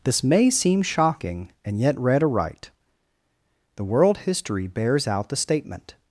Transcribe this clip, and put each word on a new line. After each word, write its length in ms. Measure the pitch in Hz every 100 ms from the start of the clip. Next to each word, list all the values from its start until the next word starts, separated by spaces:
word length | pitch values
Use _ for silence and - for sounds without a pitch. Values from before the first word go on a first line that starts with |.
This 200 | 139 -
may 260 | 131 175 254
seem 320 | 247 180 190
shocking, 680 | 185 - 160 - 92 87 92 _
and 160 | 104 101
yet 180 | 135 147
read 240 | 127 135
aright 480 | 156 110 80 71 - _ _ _ _ _ _ _ _ _ _ -
the 40 |
world 340 | 98 117 190 202
history 480 | - 185 - 101 92
bears 400 | 98 113 143 127
out 220 | 101 104
the 60 |
statement. 600 | 135 - 156 - 90 - _ _